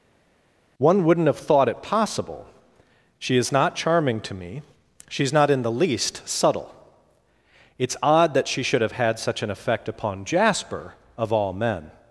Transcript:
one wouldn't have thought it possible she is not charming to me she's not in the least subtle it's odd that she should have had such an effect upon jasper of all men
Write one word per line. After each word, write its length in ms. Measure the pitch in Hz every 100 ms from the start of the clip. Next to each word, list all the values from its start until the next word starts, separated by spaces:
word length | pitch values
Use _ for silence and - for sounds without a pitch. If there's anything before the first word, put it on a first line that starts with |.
| _ _ _ _ _ _ _ _
one 260 | 143 196
wouldn't 220 | 160 170 156
have 120 | 131
thought 300 | - 143 123
it 140 | 101
possible 640 | - 208 214 - 90 78 - _ _ _ _ _ _ _
she 180 | - 127
is 140 | 117
not 240 | 139 165
charming 460 | - 165 170 143 110
to 140 | -
me 280 | 95 87 123 - _ _ _ -
she's 240 | - 135
not 180 | 151 143
in 120 | 135
the 80 | 117
least 560 | 117 180 120 - - -
subtle 460 | - 165 98 - - - _ _ _ _ _ _ _ _ -
it's 180 | 127 -
odd 320 | 143 156 170
that 140 | 139 -
she 140 | -
should 180 | 123 131
have 120 | 110
had 260 | - 117 110
such 240 | - -
an 80 | 110
effect 380 | 95 - 113 -
upon 360 | - 110 95
jasper 680 | 98 165 220 180 - 90 85 - _ -
of 160 | 110
all 200 | 110 101
men 380 | 92 117 92 78 _ _